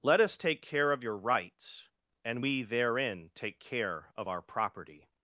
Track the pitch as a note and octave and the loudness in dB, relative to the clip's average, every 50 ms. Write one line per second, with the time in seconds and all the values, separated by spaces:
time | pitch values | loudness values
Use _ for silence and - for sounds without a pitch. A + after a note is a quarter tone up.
0 | - C3+ D#3+ G3+ A3 F#3+ - - - E3+ D#3 - - - D3+ C#3+ D3 D3 C#3+ C3 | 6 6 6 6 6 4 2 -2 0 0 0 -2 -6 -4 0 2 4 4 2 2
1 | A#2+ A2+ G#2+ G2+ F#2 A#2 B2 G#2+ F2+ - _ _ - - - - - _ _ _ | 0 -4 -4 -2 0 2 2 2 0 -4 _ _ -18 -18 -18 -18 -20 _ _ _
2 | _ _ _ _ _ A#2 A#2+ B2 B2+ C#3 C#3 C3 A#2+ G#2 A2+ A#2 B2 A#2+ A#2 B2+ | _ _ _ _ _ -4 -4 -2 -2 0 -2 -2 -2 0 0 2 2 2 2 0
3 | C3+ A#2 G2 F2 E2 E2 _ - - G#2+ F#2+ _ - - B2+ A#2+ A2 F#2+ E2+ D#2 | 0 -2 -4 -6 -10 -14 _ -8 -8 -8 -10 _ -12 -6 -4 -2 -2 -2 -4 -6
4 | D#2 - _ - G#2 F#2+ F2+ F2 - - - A2+ A2 G2 _ G2 E2 - D2+ D2 | -10 -12 _ -8 -6 -4 -4 -6 -6 -6 -2 -2 -2 -2 _ -8 -16 -16 -18 -20
5 | _ _ _ _ | _ _ _ _